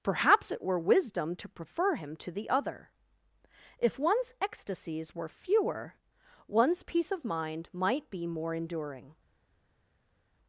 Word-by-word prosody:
Perhaps - - +6
it - - -5
were 185 -1 +1
wisdom 175 - +3
to - - -8
prefer 345 - -1
him 155 - -6
to 180 - -8
the 205 +5 -7
other. 270 +2 -1 0.9
If 235 +2 +2
one's 460 - +2
ecstasies 165 - -4
were 165 -1 -6
fewer, 420 - 0 0.5
one's 250 - +4
peace 340 +1 0
of 365 -8 -3
mind 160 -4 -4
might 210 +12 0
be 170 -3 -6
more 165 0 -3
enduring. 155 -4 -6
185 Hz, 130 wpm, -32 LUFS, -, 0.9 s, Perhaps